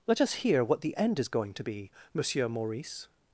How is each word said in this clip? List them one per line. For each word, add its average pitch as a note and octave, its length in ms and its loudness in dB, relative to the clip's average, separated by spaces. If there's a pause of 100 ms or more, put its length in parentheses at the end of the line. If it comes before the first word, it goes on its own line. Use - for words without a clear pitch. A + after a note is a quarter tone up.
Let A3+ 120 4
us C#4 140 4
hear D3+ 300 4
what A#2 180 2
the - 160 -4
end G#3+ 220 2
is B2 80 -2
going G#2 260 -2
to - 100 -10
be, G#2 300 -8 (220)
Monsieur C3 340 0
Maurice. A2+ 600 -6 (260)